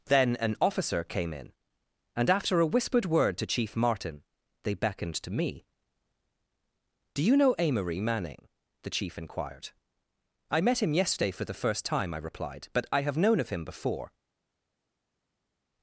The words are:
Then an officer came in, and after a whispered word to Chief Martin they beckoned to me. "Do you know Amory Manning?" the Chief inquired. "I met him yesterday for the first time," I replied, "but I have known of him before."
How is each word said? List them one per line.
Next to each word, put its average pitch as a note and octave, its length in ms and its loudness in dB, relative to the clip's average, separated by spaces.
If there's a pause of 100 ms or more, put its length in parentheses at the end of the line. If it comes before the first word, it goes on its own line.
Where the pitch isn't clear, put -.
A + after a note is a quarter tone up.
Then C3 340 4
an A2 200 0
officer G2+ 440 0
came E2+ 300 -2
in, C2+ 180 -12 (640)
and A#2+ 140 2
after F#3 300 2
a E3 80 4
whispered A#3+ 380 2
word C#3+ 340 2
to A2 80 -2
Chief A2 320 -2
Martin G#2 480 0 (400)
they G#2 100 0
beckoned F#2+ 420 -2
to - 140 -8
me. G#2+ 340 -4 (1500)
"Do C#3+ 80 -2
you A3+ 140 6
know C#4 220 6
Amory G2+ 420 2
Manning?" G#2 480 -4 (360)
the F#2+ 60 -6
Chief - 280 -4
inquired. C#2+ 520 -8 (800)
"I D#3+ 120 2
met A#3+ 200 2
him D#3+ 120 0
yesterday D#3+ 380 0
for - 120 -6
the G2 100 -6
first - 300 -2
time," G2 300 -2
I D#2 140 -6
replied, C#2+ 460 -8
"but B2 180 0
I C#3 100 2
have C#3 160 -2
known G3 220 4
of B2 100 -4
him E2+ 140 -2
before." D2+ 480 -6 (1700)